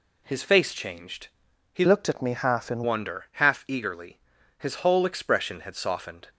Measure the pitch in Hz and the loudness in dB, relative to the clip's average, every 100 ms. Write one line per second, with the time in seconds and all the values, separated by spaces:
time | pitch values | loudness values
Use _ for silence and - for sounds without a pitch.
0 | _ _ - 135 - 196 - - 95 85 | _ _ -8 -8 6 6 6 -6 -10 -10
1 | 87 - - _ _ _ _ - 180 202 | -14 -16 -18 _ _ _ _ 0 4 4
2 | - 147 127 123 131 120 - 120 120 110 | 2 -2 -4 0 0 0 -2 -2 0 -2
3 | 95 90 - - 147 131 - 131 104 87 | -4 -10 -14 2 2 2 -6 -6 -4 -8
4 | 87 - _ _ _ _ 143 - 180 185 | -16 -20 _ _ _ _ -8 0 2 4
5 | 180 - - 107 - 90 98 - 101 90 | 2 -4 0 0 0 -10 -12 -6 -4 -4
6 | - 85 - | -6 -16 -20